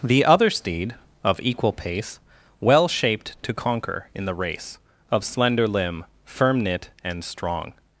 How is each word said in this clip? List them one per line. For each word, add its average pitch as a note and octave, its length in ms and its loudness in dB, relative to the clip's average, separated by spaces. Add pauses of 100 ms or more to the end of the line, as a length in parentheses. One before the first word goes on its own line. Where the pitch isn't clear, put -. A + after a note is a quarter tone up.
The B2+ 220 4
other F#3+ 240 6
steed, F2+ 460 -4 (280)
of G2 180 2
equal A#2+ 320 0
pace. - 460 -8 (400)
Well D3 280 6
shaped - 560 -2
to A#2 100 -6
conquer A2+ 640 -4
in G2 100 -6
the F#2+ 80 -4
race; F2 460 -8 (320)
Of G#2+ 120 0
slender A#2+ 440 2
limb, F2+ 380 -2 (180)
firm C3 400 2
knit, F2+ 260 -4 (140)
and F2 200 -6
strong. E2 500 -6 (260)